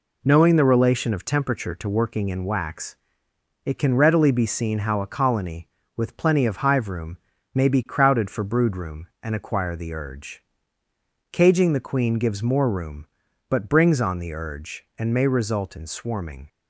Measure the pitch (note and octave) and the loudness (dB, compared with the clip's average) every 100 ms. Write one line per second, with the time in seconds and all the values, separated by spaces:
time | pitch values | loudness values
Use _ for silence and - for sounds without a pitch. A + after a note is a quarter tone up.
0 | _ _ C3+ D3+ E3+ E3 C3+ B2 B2+ B2 | _ _ 4 6 6 6 6 4 4 2
1 | B2 G2 - C#3+ C3 A#2 - E2 G2+ G#2 | -2 -4 -2 -2 -2 -4 -6 -6 -2 -2
2 | A2+ G#2+ G2 F#2 F#2 G#2 D#2+ - - _ | -2 -2 -4 -4 -2 -2 -4 -8 -16 _
3 | _ _ _ _ _ _ - C3+ C#3 B2+ | _ _ _ _ _ _ -8 -2 0 4
4 | D3+ E3 D3+ A#2+ A2 - A2+ G#2+ G#2+ G#2 | 4 6 4 4 0 -2 -2 -2 0 -2
5 | G2 - C3+ A2+ F2+ E2 - _ _ - | -4 -2 -2 0 -4 -8 -14 _ _ -6
6 | A2+ - D#3+ D3+ A#2+ F#2+ C#3 C#3 G#2+ F2 | -6 -2 0 2 0 0 0 0 -2 -6
7 | D#2+ E2+ _ _ _ C3 C3+ C3 - - | -8 -12 _ _ _ 0 2 2 -2 2
8 | C#3 B2 G2+ - G2+ A#2+ A#2+ F#2 E2 D2+ | 2 2 -2 -4 -2 0 0 -2 -8 -12
9 | E2 _ A2+ G#2+ - G#2 F2+ E2 E2 D#2+ | -16 _ -8 -8 -4 -4 -2 -6 -6 -8
10 | C#2+ C#2 - - _ _ _ _ _ _ | -8 -12 -16 -20 _ _ _ _ _ _
11 | _ _ _ - F3+ F3+ F3+ C#3 - C3+ | _ _ _ 4 4 6 2 0 -2 -2
12 | A#2 A2+ A#2 G2 A#2 C3+ C3 F#2+ D#2+ D2 | 0 0 -2 -2 -2 0 0 -2 -6 -12
13 | D2+ _ _ _ _ B2+ G2 D3+ E3+ C#3 | -16 _ _ _ _ -4 2 4 4 2
14 | G2+ F2 E2+ D#2 D#2+ D2 D#2 - _ - | 0 -2 -6 -8 -8 -10 -12 -16 _ -6
15 | A2+ A#2+ C#3 B2+ G#2+ G#2+ F#2+ D#2 D#2+ - | -2 0 2 0 0 -2 -4 -10 -12 -10
16 | A#2+ A2 E2 C2+ C#2+ _ | -6 -6 -6 -10 -18 _